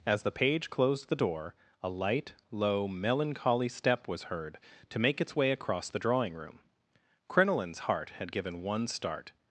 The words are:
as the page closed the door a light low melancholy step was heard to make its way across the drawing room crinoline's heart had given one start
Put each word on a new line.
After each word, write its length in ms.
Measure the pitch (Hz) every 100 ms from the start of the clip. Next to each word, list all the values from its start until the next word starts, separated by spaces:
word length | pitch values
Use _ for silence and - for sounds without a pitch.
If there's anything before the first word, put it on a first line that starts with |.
as 180 | - 104
the 80 | -
page 400 | - 135 160 -
closed 380 | - 131 139 -
the 60 |
door 380 | 143 110 80 80 _ _ _
a 60 | 92
light 440 | 92 95 127 - - _
low 380 | 107 104 101 101
melancholy 800 | 92 104 131 151 143 131 120 123
step 380 | - 131 123 -
was 160 | 85
heard 340 | - 85 78 - - - -
to 100 | 113
make 220 | 123 147
its 140 | -
way 160 | - 135
across 380 | 135 - 90 -
the 100 | 104
drawing 340 | 113 127 107
room 260 | 82 78 - _ _ _ _ _ _ _
crinoline's 520 | - 196 160 87 82
heart 320 | - 90 76 -
had 140 | 98
given 320 | 98 90 87
one 240 | 92 107 117
start 440 | - 87 78 - _ _